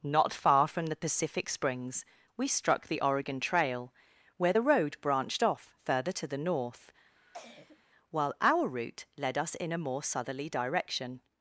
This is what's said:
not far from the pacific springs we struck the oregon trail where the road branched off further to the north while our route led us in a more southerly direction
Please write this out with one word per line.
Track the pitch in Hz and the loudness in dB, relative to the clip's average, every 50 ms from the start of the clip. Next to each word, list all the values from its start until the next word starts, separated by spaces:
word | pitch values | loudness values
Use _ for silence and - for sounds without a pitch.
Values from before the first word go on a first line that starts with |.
| - | -4
not | 143 147 151 - - - | 4 4 4 4 4 0
far | - - 160 143 139 147 | 2 4 6 6 6 6
from | 156 - 175 165 | 4 0 -4 -4
the | 160 156 | -4 -4
pacific | _ - 156 - - 165 151 - - - | _ -2 -4 -2 -2 -4 -2 -4 -6 -4
springs | - - - - 139 127 127 123 127 131 - - _ _ _ _ _ _ | -4 -6 -2 0 -2 0 -2 -6 -6 -8 -8 -10 _ _ _ _ _ _
we | - 254 | -6 -2
struck | 277 - - - 165 139 - - | -2 -2 0 4 2 2 2 2
the | - 165 - | -6 -4 0
oregon | - 139 139 139 143 - 135 131 | 2 2 2 0 -2 -4 -6 -6
trail | - - - 175 156 135 123 123 123 127 _ _ _ _ _ _ _ _ _ | -4 0 2 2 2 2 -2 -4 -8 -10 _ _ _ _ _ _ _ _ _
where | _ 175 175 | _ 0 2
the | 185 220 | 4 4
road | 233 285 294 233 160 147 - _ | 4 4 4 4 4 0 -4 _
branched | - 147 139 135 131 120 - - | 0 2 2 2 0 -2 -2 2
off | 233 208 147 - - - _ _ | 2 2 2 0 -8 -20 _ _
further | _ - 139 127 131 175 | _ 0 0 0 0 -2
to | 185 - - | -4 -4 -6
the | 139 143 | -4 -4
north | 135 151 180 175 139 123 120 - - - - _ _ _ _ _ _ _ _ _ - - - - - - _ - _ _ _ _ _ _ _ | -4 -2 -2 -2 -2 -2 -6 -8 -14 -20 -20 _ _ _ _ _ _ _ _ _ -18 -18 -18 -20 -20 -20 _ -20 _ _ _ _ _ _ _
while | - 156 143 143 - _ | -2 -2 -2 -2 0 _
our | - 240 302 349 320 | 2 4 4 4 0
route | 196 127 123 117 - - - - _ _ | 0 -2 -4 -6 -6 -8 -14 -20 _ _
led | 143 139 131 123 | -4 -4 -2 -2
us | 143 160 170 - | -2 -4 -4 -4
in | - 185 160 | -6 -4 -4
a | 165 | -4
more | 170 165 135 127 143 | -4 -4 -4 -4 -4
southerly | 147 - - 139 120 - 131 131 143 160 | -6 -4 -4 -4 -4 -4 -6 -8 -8 -4
direction | - 135 123 127 156 180 - - - - 131 123 127 127 _ _ _ _ | -4 -4 -2 0 -2 -2 -2 -4 -6 -6 -6 -8 -10 -14 _ _ _ _